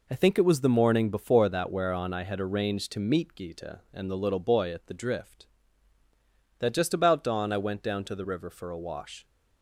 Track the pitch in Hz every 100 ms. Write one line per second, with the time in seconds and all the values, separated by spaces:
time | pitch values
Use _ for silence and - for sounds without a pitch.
0 | _ 131 185 196 180 147 135 117 117 113
1 | 107 101 - 123 101 92 90 95 92 90
2 | 90 90 90 98 95 101 104 101 - 107
3 | 101 156 165 - 87 - - - _ -
4 | 95 95 101 95 95 120 90 85 _ 90
5 | 120 101 - _ - _ _ _ _ _
6 | _ _ _ _ _ _ 120 139 165 175
7 | 175 156 123 110 104 104 101 104 113 101
8 | 98 98 95 90 90 - 90 85 85 76
9 | - - _ _ _ _